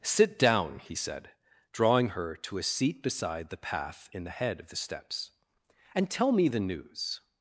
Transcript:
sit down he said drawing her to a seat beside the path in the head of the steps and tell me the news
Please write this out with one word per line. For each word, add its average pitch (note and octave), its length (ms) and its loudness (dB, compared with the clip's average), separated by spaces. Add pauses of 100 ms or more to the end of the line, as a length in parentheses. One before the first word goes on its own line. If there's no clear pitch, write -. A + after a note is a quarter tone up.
sit - 380 2
down G#2 400 4
he - 160 -14
said - 360 -8 (400)
drawing A#2+ 380 6
her E2+ 260 -6
to - 220 -8
a F2 60 -4
seat - 400 -2
beside E2 460 -4
the F2+ 80 -12
path - 540 -8
in F2+ 120 -8
the E2+ 60 -10
head G#2+ 300 -4
of - 100 -20
the - 60 -16
steps - 560 -10 (640)
and F#3+ 140 0
tell C4 220 2
me F3+ 180 4
the A#2 100 0
news - 640 -6 (200)